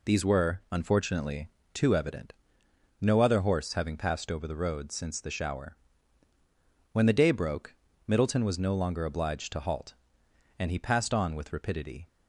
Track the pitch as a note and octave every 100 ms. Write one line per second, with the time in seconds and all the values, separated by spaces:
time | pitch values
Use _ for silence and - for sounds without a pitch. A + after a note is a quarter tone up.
0 | - G#2 F#2+ G2 E2+ F2 _ F2+ E2 G#2
1 | - F2 D2 D2 D2+ _ _ - C#3 F2
2 | D2+ - - - _ _ _ _ _ _
3 | G2+ G#2+ A#2+ A2 G2 E2+ - - D#2+ D#2
4 | F#2 D#2+ - E2 D#2 D#2 F2 D2+ D2 -
5 | E2 - D#2 - D#2 C#2 C#2 - _ _
6 | _ _ _ _ _ _ _ _ _ A2+
7 | A2+ G#2+ D#3+ A#2+ D#2+ D2 - _ _ _
8 | - G#2+ B2+ B2+ A2 F2+ F#2+ G2 F2+ E2+
9 | D#2+ D#2 D#2+ D2+ - - F2 D#2 - _
10 | _ _ _ _ _ - F2 F2+ - A#2+
11 | - A#2 F2 D#2 D2+ D#2+ - D#2+ C2+ C2+
12 | E2+ _